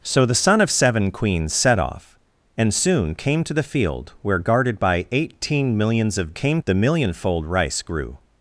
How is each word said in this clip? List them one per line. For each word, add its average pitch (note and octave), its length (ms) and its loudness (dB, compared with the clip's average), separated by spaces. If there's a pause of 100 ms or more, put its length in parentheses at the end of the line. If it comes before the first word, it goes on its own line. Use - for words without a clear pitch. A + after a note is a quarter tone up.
So C3 220 2
the A#2+ 100 0
son G#3+ 260 4
of G3 100 2
seven A2+ 400 2
Queens F2 420 -2
set B2 240 2
off, - 420 -6 (380)
and A2 160 2
soon A#2 400 0
came D3+ 300 -2
to - 100 -6
the D3 160 -2
field D#2+ 440 -4 (100)
where, G2 160 0
guarded A#2 420 0
by F2+ 320 0
eighteen C3+ 640 -2
millions A2 420 0
of E2 140 -4
came, D3+ 340 -2
the F#2 100 0
millionfold G2 720 0
rice E2+ 340 -2
grew. C#2 380 -8 (220)